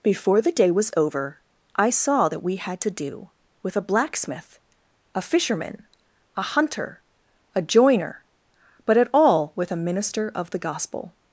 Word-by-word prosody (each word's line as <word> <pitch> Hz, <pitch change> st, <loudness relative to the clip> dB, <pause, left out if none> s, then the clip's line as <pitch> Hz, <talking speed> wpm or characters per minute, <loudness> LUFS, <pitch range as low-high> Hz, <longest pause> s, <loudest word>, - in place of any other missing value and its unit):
Before 200 Hz, 0 st, +3 dB
the 345 Hz, -, +1 dB
day 185 Hz, -, +4 dB
was 210 Hz, +4 st, +2 dB
over 145 Hz, -2 st, -2 dB, 0.3 s
I 205 Hz, +4 st, +3 dB
saw 275 Hz, -, +4 dB
that 160 Hz, +1 st, -6 dB
we 180 Hz, +1 st, -2 dB
had 185 Hz, -2 st, -8 dB
to 215 Hz, -, -1 dB
do 165 Hz, +4 st, -10 dB, 0.3 s
with 190 Hz, +1 st, -6 dB
a 205 Hz, -, 0 dB
blacksmith, 220 Hz, +9 st, -2 dB, 0.5 s
a -, -, -3 dB
fisherman, 340 Hz, +1 st, -2 dB, 0.5 s
a -, -, -2 dB
hunter, 300 Hz, 0 st, -2 dB, 0.5 s
a 190 Hz, -, 0 dB
joiner, 235 Hz, -, +3 dB, 0.6 s
but 220 Hz, 0 st, +4 dB
at 240 Hz, 0 st, +4 dB
all 250 Hz, -, +5 dB
with 180 Hz, 0 st, -4 dB
a -, -, -4 dB
minister 200 Hz, +5 st, -2 dB
of 175 Hz, -1 st, -7 dB
the 185 Hz, -, -5 dB
Gospel. -, -, -6 dB
200 Hz, 160 wpm, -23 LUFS, 175-235 Hz, 0.6 s, all